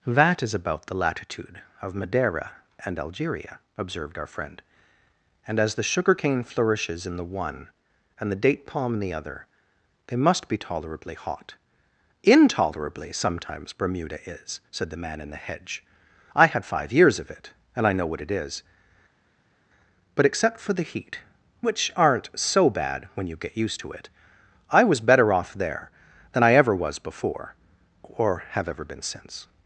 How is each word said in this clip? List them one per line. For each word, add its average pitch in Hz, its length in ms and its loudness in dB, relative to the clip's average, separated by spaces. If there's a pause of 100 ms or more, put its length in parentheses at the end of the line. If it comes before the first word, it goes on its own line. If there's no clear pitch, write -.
"That 151 340 4
is 107 140 -4
about 87 320 -4
the 92 100 -6
latitude - 640 -6 (180)
of 95 140 -8
Madeira 98 600 -2 (300)
and 92 140 -6
Algeria," 95 600 -8 (180)
observed 90 400 -8
our 78 80 -8
friend, 78 340 -12 (880)
"and 107 140 -2
as 107 160 2
the 113 80 -4
sugar 180 320 2
cane 135 280 0
flourishes 107 640 -2
in 90 120 -6
the 87 80 -6
one, 82 440 -8 (500)
and 107 120 -2
the 98 100 -2
date 139 240 2
palm 123 300 -4
in 107 40 -4
the 95 140 -4
other, 73 320 -10 (640)
they - 80 -6
must 156 320 2
be 110 100 -2
tolerably 80 560 -8
hot"" - 400 -10 (720)
Intolerably 85 920 4
sometimes 82 600 -6
Bermuda 85 540 -4
is," - 340 -12 (100)
said 87 180 -6
the 85 80 -10
man 78 240 -8
in 76 80 -12
the 76 80 -12
hedge." - 480 -12 (500)
I 160 120 8
had - 180 -2
five 76 260 -4
years 147 280 6
of 76 100 -10
it, - 220 -18 (240)
and 113 100 0
I 101 80 6
know 92 140 0
what 80 140 -6
it 76 100 -8
is. 82 320 -6 (1500)
But, 139 100 4
except - 340 2
for - 140 -4
the 185 100 -2
heat, - 360 -10 (420)
which - 340 -2
aren't 143 400 4
so 175 360 4
bad 71 420 -4
when 95 140 -6
you 82 100 -8
get - 180 -8
used 110 260 -2
to 71 120 -12
it, - 180 -16 (600)
I 190 160 8
was 151 160 4
better 113 320 6
off 90 220 0
there 87 360 -6 (400)
than 120 140 4
I 117 100 8
ever 123 220 6
was 80 240 -4
before, - 560 -8 (480)
or 98 480 -2
have 87 180 -2
ever 78 140 -8
been 71 180 -12
since. - 460 -12 (180)